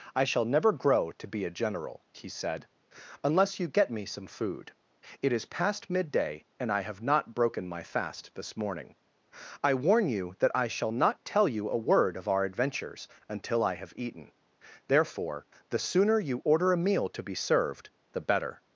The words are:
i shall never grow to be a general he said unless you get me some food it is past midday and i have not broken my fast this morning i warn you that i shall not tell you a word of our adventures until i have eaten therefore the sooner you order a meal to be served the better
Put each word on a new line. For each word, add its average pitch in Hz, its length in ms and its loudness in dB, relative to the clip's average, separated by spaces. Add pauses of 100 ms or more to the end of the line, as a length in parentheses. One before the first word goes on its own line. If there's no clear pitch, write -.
(140)
i 131 80 4
shall 131 220 2
never 156 260 4
grow 123 400 2
to - 160 -12
be 101 180 -4
a 87 60 -4
general 87 640 -4
he - 120 -14
said 82 400 -6 (560)
unless 180 360 2
you 180 80 -2
get 180 240 2
me 107 160 -6
some - 180 -10
food 90 480 -6 (480)
it 135 100 2
is 120 140 0
past - 460 -4
midday 120 560 -2 (120)
and 120 120 -2
i 101 100 0
have 101 220 -8
not 135 320 0
broken 113 320 0
my 85 160 -6
fast - 500 -8
this - 240 -10
morning 95 380 -6 (680)
i 143 120 4
warn 175 340 4
you 95 300 0
that 131 160 4
i 127 120 2
shall 113 240 -2
not 151 320 2
tell 202 240 2
you 107 220 -2
a 117 80 0
word 113 400 2
of 92 100 -6
our 98 180 2
adventures 98 640 -4 (220)
until 110 340 0
i 92 120 0
have 87 200 -12
eaten 117 380 -10 (540)
therefore 92 580 0 (240)
the 113 80 -2
sooner 208 420 2
you 135 220 -2
order 165 320 4
a 175 40 2
meal 170 320 2
to - 120 -8
be 92 140 -6
served 87 560 0 (220)
the 92 80 -2
better 80 420 -2 (120)